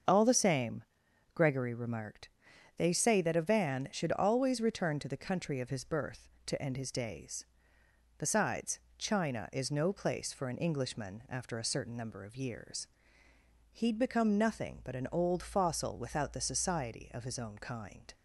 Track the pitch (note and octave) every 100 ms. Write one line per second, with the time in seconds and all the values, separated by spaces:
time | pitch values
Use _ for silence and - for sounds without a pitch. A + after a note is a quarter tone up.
0 | - F#3+ A3 B3 G#3 C#3+ A#2 A2+ - _
1 | _ _ _ - D#3+ C3+ B2 A#2 A#2+ A2+
2 | G#2+ - - _ - - - - E3+ E3+
3 | A#3+ G#3 E3 E3 D#3+ A3 D#3 C3 C#3 -
4 | E3 - G3 A#3+ C4 A#3+ A3+ - F3 D3
5 | C3 C#3 - F#3 - C3+ B2 C3+ - D#3
6 | B2 - - _ - - C#3 B2+ C3 -
7 | A#2 D#2 - - - _ _ _ _ _
8 | _ _ D3+ G#3+ D#3 F2+ - - _ -
9 | - G#3 D#3+ A#2 F2+ C3+ B2+ D3 E3 G3+
10 | E3 A#2 - - B2+ B2 E3+ D3 B2+ -
11 | G2 G#2 B2+ B2 - A#2 A2+ D3 A#2 A#2+
12 | A2+ G2 G2+ B2 C3 G#2+ - - - _
13 | _ _ - _ _ _ _ - A#3 A3
14 | B3+ A#3 A3 G3+ A3 - E2+ B1 - B2+
15 | C3 E3+ F3 F3+ - G3+ F3 C#3+ A#2 G2+
16 | A#2 D#3 C3+ B2+ - C3 - E3+ A#2+ -
17 | - B2 B2 B2 A2+ G#2 - A#2+ G2 -
18 | - -